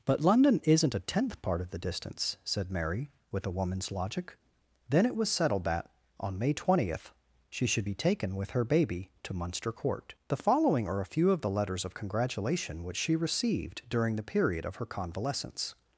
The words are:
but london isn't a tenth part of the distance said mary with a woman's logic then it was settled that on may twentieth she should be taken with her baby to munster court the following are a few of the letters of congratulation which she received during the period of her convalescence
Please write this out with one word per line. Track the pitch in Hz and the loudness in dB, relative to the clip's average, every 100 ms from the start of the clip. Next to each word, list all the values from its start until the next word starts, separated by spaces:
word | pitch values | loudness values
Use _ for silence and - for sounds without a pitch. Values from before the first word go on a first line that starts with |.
but | - 135 | 0 2
london | 160 233 277 202 | 6 6 6 6
isn't | - 156 135 | 6 6 4
a | 101 | 0
tenth | - 190 254 - | -2 -2 -2 -2
part | - 87 | -2 -2
of | 90 | -2
the | 90 | -4
distance | 92 - - - - - | -4 -4 -8 -6 -6 -6
said | - - 92 | -6 -4 -2
mary | 92 80 98 143 _ _ | -2 -2 -2 -6 _ _
with | 98 | -4
a | 101 | -2
woman's | 90 90 95 - | -2 -2 -2 -4
logic | 95 95 - 175 - _ _ _ _ - | -4 -4 -4 -8 -16 _ _ _ _ 2
then | 147 | 4
it | 247 | 4
was | 220 220 | 0 -2
settled | - 156 101 | 0 2 2
that | 85 82 - _ _ - | 0 -2 -4 _ _ -8
on | 98 92 | -6 0
may | 127 | 0
twentieth | 147 - 185 95 78 - _ _ _ _ | 0 2 2 2 -4 -8 _ _ _ _
she | - 123 | -4 0
should | - | 0
be | 98 | -2
taken | 95 170 208 95 98 | 0 0 0 -2 -4
with | 98 | -2
her | 123 | -2
baby | 117 156 123 90 90 _ | 2 2 2 -2 -8 _
to | - | -8
munster | 92 87 87 113 | -4 -4 -4 -6
court | - 135 101 - - _ | -4 -4 -4 -8 -20 _
the | 135 | -2
following | - 269 320 139 95 | 2 4 4 2 0
are | 98 | -2
a | 95 | -2
few | 160 175 | 2 2
of | 180 | 2
the | 107 | 0
letters | 101 104 92 | 0 0 -2
of | 92 | -6
congratulation | - 101 107 127 - 104 175 - 82 | -6 -4 0 0 -2 -2 -2 -4 -8
which | 87 90 | -6 -4
she | - 160 | -2 0
received | 160 - 240 139 - - - | 0 0 0 0 -4 -10 -4
during | 120 113 | 0 0
the | 107 | -2
period | 104 208 156 85 | -2 0 2 0
of | 80 - | -4 -8
her | |
convalescence | 117 - 90 90 123 - - - - - _ | -8 -6 -6 -4 -4 -4 -8 -10 -10 -12 _